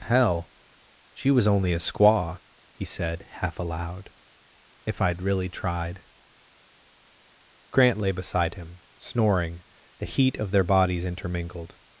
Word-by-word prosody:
"Hell! 110 -9 +2 0.6
She 135 - +1
was 125 -6 +4
only 95 -4 +3
a - - 0
squaw," 95 0 +4 0.3
he - - -7
said, 85 0 -4
half - - -5
aloud. 85 +2 -6 0.7
"If - - -4
I'd 90 0 +1
really 95 -1 0
tried" 85 -1 -4 1.7
Grant 125 -3 +5
lay 100 -2 0
beside 90 -2 -1
him, 90 -1 -13 0.2
snoring, 90 -8 0 0.4
the - - -4
heat 130 -1 +2
of 105 -3 -4
their 100 -1 +5
bodies 95 -1 +2
intermingled. 85 -1 -6
90 Hz, 125 wpm, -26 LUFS, 85-100 Hz, 1.7 s, Grant